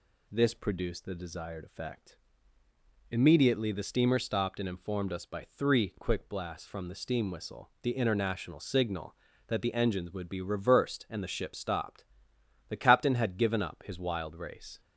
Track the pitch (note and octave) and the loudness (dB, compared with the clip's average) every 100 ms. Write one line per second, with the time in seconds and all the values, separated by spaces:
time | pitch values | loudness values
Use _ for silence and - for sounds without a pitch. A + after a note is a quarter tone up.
0 | _ _ _ G#2 A#2 - - F2+ F2+ E2+ | _ _ _ 2 2 2 -4 -2 -4 -6
1 | - F2 F2 F2 E2 D#2+ - - D#2+ C2+ | -10 -8 -8 -8 -8 -10 -12 -10 -10 -10
2 | - _ _ _ _ _ _ _ _ _ | -20 _ _ _ _ _ _ _ _ _
3 | _ A#2 C3+ D#3+ B2+ A2 A2 G2+ G2 B2+ | _ 4 6 8 6 4 -2 -4 -2 2
4 | B2 B2+ - G#2 F#2+ - F#2+ F#2 - G#2 | 4 2 0 -2 -2 -4 -6 -6 -4 -2
5 | G2 F2 - E2 - _ C#3+ C3+ G2 - | -2 -4 -6 -12 -12 _ 2 4 2 -2
6 | - G#2+ - G2 E2+ D#2+ - G2+ F2+ F2 | 0 0 0 -6 -6 -10 -10 -8 -8 -8
7 | - B2 G2+ E2+ - - - _ A#2+ A2+ | -2 -2 -2 -4 -10 -14 -18 _ -4 0
8 | A#2+ G#2 G2 F#2 - D2+ - C3+ A#2+ F2+ | 0 2 0 -4 -10 -12 -2 0 2 -2
9 | E2 _ _ _ _ A2+ A#2 A#2 A#2+ G2 | -6 _ _ _ _ -2 0 2 2 2
10 | F2 F#2 E2+ F#2 F#2 G#2 G2+ B2+ F#2 - | -4 -8 -6 -6 -4 0 6 6 4 -8
11 | - A2+ F2+ - F#2 - - F#2 - - | -8 -6 -6 -6 -8 -6 -4 -4 -4 -14
12 | _ _ _ _ _ _ _ A2 B2+ B2+ | _ _ _ _ _ _ _ 0 6 6
13 | C#3+ A#2+ A2 F2+ A2+ G#2+ F2+ - - F2+ | 6 2 0 2 0 2 -2 -6 -12 -6
14 | F2 E2 D#2+ E2 E2 - - - _ | -4 -4 -6 -10 -12 -12 -18 -18 _